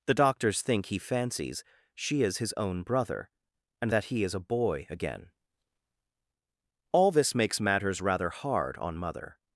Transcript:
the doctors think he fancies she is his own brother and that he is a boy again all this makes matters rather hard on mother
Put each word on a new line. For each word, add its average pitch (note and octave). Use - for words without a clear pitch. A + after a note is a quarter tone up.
the C3+
doctors B2+
think G#2+
he G2+
fancies A#2+
she D3
is F#2+
his A2+
own F2+
brother A#2+
and A#2
that A2
he A2+
is F#2
a G2
boy F#2
again C#2+
all F#3
this D3+
makes A2
matters G2
rather F#2
hard F2
on E2
mother -